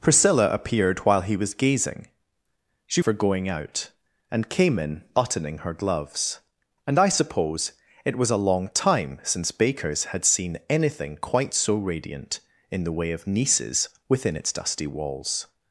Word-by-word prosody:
Priscilla - - +7
appeared 95 -5 0
while 100 -2 +4
he 105 +3 -2
was 105 0 -2
gazing. 135 +4 0 0.8
She 175 - +2
for 165 -11 +3
going 95 -2 0
out 80 -6 -5 0.4
and 115 -1 -2
came 185 -4 +3
in 75 0 -6
buttoning 115 -13 -1
her 85 +1 -7
gloves, 85 -6 -2 0.5
and 140 +4 +2
I 195 +2 +7
suppose 80 - 0 0.3
it - - -2
was 125 -1 +2
a 115 - +3
long 95 -2 0
time 70 -2 +1
since 85 -1 0
Baker's 110 - 0
had - - -7
seen 85 -3 +4
anything 145 - 0
quite 125 - -1
so 105 - +3
radiant 85 -8 -5 0.3
in 90 -3 -4
the 85 - -3
way 85 0 -3
of 85 +3 -7
nieces 115 +8 +2 0.2
within - - +1
its - - -1
dusty 75 - -3
walls. 70 -2 -4
95 Hz, 155 wpm, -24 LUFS, 80-120 Hz, 0.8 s, Priscilla